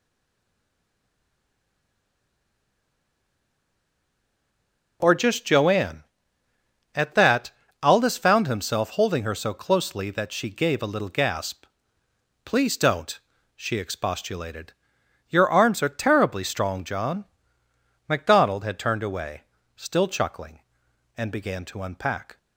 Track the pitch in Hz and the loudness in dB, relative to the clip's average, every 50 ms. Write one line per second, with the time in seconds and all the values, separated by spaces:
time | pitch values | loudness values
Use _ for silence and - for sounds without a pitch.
0 | _ _ _ _ _ _ _ _ _ _ _ _ _ _ _ _ _ _ _ _ | _ _ _ _ _ _ _ _ _ _ _ _ _ _ _ _ _ _ _ _
1 | _ _ _ _ _ _ _ _ _ _ _ _ _ _ _ _ _ _ _ _ | _ _ _ _ _ _ _ _ _ _ _ _ _ _ _ _ _ _ _ _
2 | _ _ _ _ _ _ _ _ _ _ _ _ _ _ _ _ _ _ _ _ | _ _ _ _ _ _ _ _ _ _ _ _ _ _ _ _ _ _ _ _
3 | _ _ _ _ _ _ _ _ _ _ _ _ _ _ _ _ _ _ _ _ | _ _ _ _ _ _ _ _ _ _ _ _ _ _ _ _ _ _ _ _
4 | _ _ _ _ _ _ _ _ _ _ _ _ _ _ _ _ _ _ _ _ | _ _ _ _ _ _ _ _ _ _ _ _ _ _ _ _ _ _ _ _
5 | 170 170 175 175 - 240 220 - - - 156 139 143 175 196 190 127 87 80 78 | 4 4 4 4 2 -2 -2 -2 -2 2 4 4 4 4 2 0 -2 -4 -8 -14
6 | - _ _ _ _ _ _ _ _ _ _ _ _ _ _ _ _ _ _ 143 | -20 _ _ _ _ _ _ _ _ _ _ _ _ _ _ _ _ _ _ -4
7 | 151 - - 214 196 143 120 123 - - _ _ _ _ _ _ - 143 175 233 | -4 0 4 4 6 6 4 2 -2 -10 _ _ _ _ _ _ 4 6 6 6
8 | 247 240 - - - 180 196 226 208 135 117 104 - - 120 110 110 - - - | 4 0 -2 2 4 4 4 4 4 0 -2 -4 -2 -2 0 -2 -2 -2 2 0
9 | 220 226 180 131 104 110 101 - - 110 101 - - - 185 185 - - - 101 | 2 2 2 -2 -2 -2 -4 -2 -4 -6 -6 -6 0 0 2 2 2 -4 -6 -6
10 | 95 104 98 - 107 - - - - 113 104 - 156 165 143 117 117 104 101 107 | -6 -4 -4 -6 -6 -6 -6 -8 -8 -8 -2 0 0 0 0 0 -2 -4 -4 -6
11 | 104 95 - - 143 120 87 80 - - - _ _ _ _ _ _ _ _ _ | -6 -4 -2 0 0 0 -2 -4 -6 -8 -10 _ _ _ _ _ _ _ _ _
12 | _ _ _ _ _ _ _ _ _ - - 254 277 214 - - 165 131 98 85 | _ _ _ _ _ _ _ _ _ -2 0 0 0 0 -2 2 2 2 2 0
13 | 80 - - - _ _ _ _ _ _ _ _ - - 120 101 90 - - _ | -6 -12 -16 -16 _ _ _ _ _ _ _ _ -8 -6 -6 -6 -6 -8 -8 _
14 | - 101 90 - - - 95 87 85 82 80 80 80 - _ _ _ _ _ _ | -4 -4 -4 -6 -8 -10 -10 -10 -10 -12 -12 -16 -18 -18 _ _ _ _ _ _
15 | _ _ _ _ _ _ - 170 185 - - 185 214 233 202 - 143 143 - - | _ _ _ _ _ _ 2 2 2 4 4 4 4 4 2 -2 -4 -4 -4 -2
16 | - 254 202 285 220 139 - 98 92 - - - 104 98 95 95 87 - 101 98 | 0 2 4 4 4 2 0 -6 -6 -6 -2 -2 -2 -2 -2 -6 -6 -6 -6 -4
17 | 107 131 170 202 208 _ _ _ _ _ _ _ _ _ _ _ _ _ _ _ | -4 -4 -4 -6 -10 _ _ _ _ _ _ _ _ _ _ _ _ _ _ _
18 | _ - 151 147 _ - 214 202 147 104 98 101 104 107 95 - - 120 113 107 | _ -6 -6 -4 _ 4 6 6 6 2 0 -4 -6 -8 -8 -4 -2 -2 -2 -2
19 | 110 104 95 90 78 76 76 71 _ _ _ _ _ _ _ - - - - 165 | -4 -6 -6 -6 -8 -8 -12 -16 _ _ _ _ _ _ _ -16 -16 -4 -2 -2
20 | 196 190 - - 101 80 - - 78 80 78 - _ _ _ _ _ _ _ _ | -2 -2 -2 -4 -4 -4 -4 -12 -16 -18 -18 -20 _ _ _ _ _ _ _ _
21 | _ _ _ - 113 107 98 107 95 101 92 92 90 - - 104 95 92 90 _ | _ _ _ -8 -6 -6 -6 -8 -6 -6 -8 -8 -10 -10 -10 -10 -10 -10 -10 _
22 | - 135 113 82 - - - _ _ _ _ | -4 -4 -4 -4 -10 -18 -20 _ _ _ _